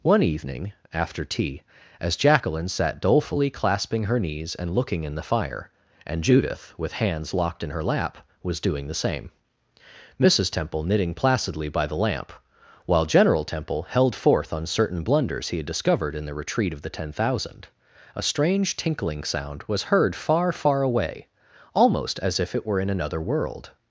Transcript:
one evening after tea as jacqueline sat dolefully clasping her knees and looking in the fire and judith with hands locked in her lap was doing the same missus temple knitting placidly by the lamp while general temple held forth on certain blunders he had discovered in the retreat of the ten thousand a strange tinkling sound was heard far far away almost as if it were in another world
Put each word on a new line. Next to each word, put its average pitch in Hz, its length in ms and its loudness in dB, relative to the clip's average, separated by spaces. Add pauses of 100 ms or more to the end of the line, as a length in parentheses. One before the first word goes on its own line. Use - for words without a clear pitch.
one 190 220 6
evening 76 500 -2 (180)
after 80 320 -2
tea 71 380 -4 (380)
as 85 160 -2
jacqueline 90 540 2
sat 80 300 -2
dolefully 143 520 0
clasping 104 540 -2
her 120 140 0
knees 80 360 -6
and 87 180 -6
looking 92 300 -2
in 73 100 -6
the 78 80 -6
fire 76 480 -4 (380)
and 82 160 -4
judith - 520 2
with 80 180 -6
hands 85 420 -2
locked 85 260 0
in 80 80 -6
her 78 140 -4
lap 98 340 -2 (240)
was 87 180 -4
doing 71 280 -2
the 78 80 -6
same 69 340 -4 (880)
missus 131 320 4
temple 80 320 -2
knitting 87 320 2
placidly 78 560 0
by 78 160 0
the 78 100 -4
lamp 85 380 -2 (540)
while 82 180 6
general 90 400 4
temple 78 440 -4
held 127 260 4
forth 104 360 4
on 80 140 -2
certain 90 380 0
blunders 117 460 0
he 87 80 -2
had 76 100 -4
discovered 82 480 0
in 76 100 -6
the 73 80 -6
retreat 78 400 -2
of 73 80 -10
the 95 80 -8
ten 76 220 -6
thousand - 560 -4 (480)
a 104 80 -6
strange 185 520 0
tinkling 82 480 -2
sound 71 440 -6
was 104 160 -2
heard 139 320 2
far 170 360 0
far 139 300 0
away 117 460 0 (460)
almost 190 460 2
as 92 220 0
if 87 140 -2
it 117 100 -2
were 101 140 0
in 95 100 0
another 82 320 -2
world 90 500 -4 (180)